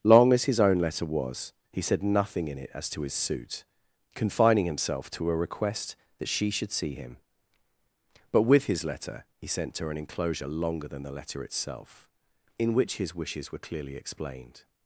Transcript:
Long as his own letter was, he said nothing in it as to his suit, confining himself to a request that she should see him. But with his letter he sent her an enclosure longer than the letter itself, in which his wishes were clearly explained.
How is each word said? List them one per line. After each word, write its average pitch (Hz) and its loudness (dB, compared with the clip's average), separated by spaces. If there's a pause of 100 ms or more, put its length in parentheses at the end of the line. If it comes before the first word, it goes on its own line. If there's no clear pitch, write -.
Long 120 10
as 123 2
his 117 2
own 98 6
letter 85 -2
was, 69 -4 (180)
he 92 -4
said 90 0
nothing 101 0
in 69 -8
it 67 -12
as - -8
to 76 -6
his 69 -6
suit, - -6 (500)
confining 110 4
himself 73 -4
to 85 -2
a 82 0
request 101 -4 (220)
that - -6
she 104 0
should 101 -4
see 73 -4
him. 62 -12 (1120)
But 110 6
with 135 6
his 87 0
letter 65 -8 (120)
he - -12
sent 80 -4
her 80 -4
an 76 -4
enclosure 78 -4
longer 80 -4
than 69 -10
the 71 -8
letter 71 -10
itself, - -10 (480)
in 117 0
which - 0
his 82 -4
wishes 78 -8
were - -12
clearly 69 -8
explained. 64 -12 (220)